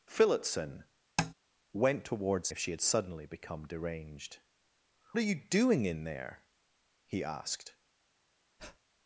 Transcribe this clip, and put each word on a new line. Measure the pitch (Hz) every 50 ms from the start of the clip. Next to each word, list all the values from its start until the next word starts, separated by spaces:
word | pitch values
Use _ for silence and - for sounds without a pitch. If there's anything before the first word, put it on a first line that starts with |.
| _
Phillotson, | - - - 220 214 147 - - - - 90 80 73 69 - - _ _ _ _ _ _ - - - - _ _ _ _ _ _ _
went | - 101 120 131 143 101 -
towards | - 123 107 98 95 98 92 85 -
if | - -
she | - -
had | 85 78
suddenly | - - - 113 98 92 85 78 76
become | 73 80 - - - 85 78 78
deranged. | 71 85 82 82 85 82 80 78 78 76 69 - - - - _ _ _ _ _ _ _ _ _ _ _ _ _ _ -
"Are | 226 226
you | 208 196
doing | 147 - - 175 202 247 262 220 143 104
in | 90 82 78 78
there?" | 80 76 65 64 - - - _ _ _ _ _ _ _ _ _ _ _ _ _
he | _ - 95 -
asked. | 78 76 67 - - - - - - - _ _ _ _ _ _ _ _ _ _ _ _ _ _ _ _ _ - - - _ _ _ _ _ _